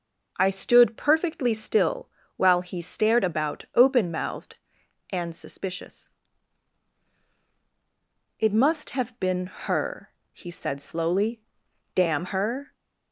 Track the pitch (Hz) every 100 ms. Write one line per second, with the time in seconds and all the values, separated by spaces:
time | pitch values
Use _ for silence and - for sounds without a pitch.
0 | _ _ _ - 196 - - 240 233 -
1 | - 320 330 - 247 220 - 220 170 -
2 | - _ _ - 190 180 180 175 165 -
3 | 214 233 190 156 151 147 - - 262 269
4 | 180 160 135 151 - - _ _ _ _
5 | _ 185 170 160 185 - 190 - - -
6 | - _ _ _ _ _ _ _ _ _
7 | _ _ _ _ _ _ _ _ _ _
8 | _ _ _ _ 220 214 269 330 - 262
9 | 226 _ 185 180 180 - - 170 - -
10 | 202 _ _ - 175 - 156 143 - 165
11 | 165 185 214 240 _ _ _ _ _ -
12 | 170 151 185 190 214 254 277 _ _ _
13 | _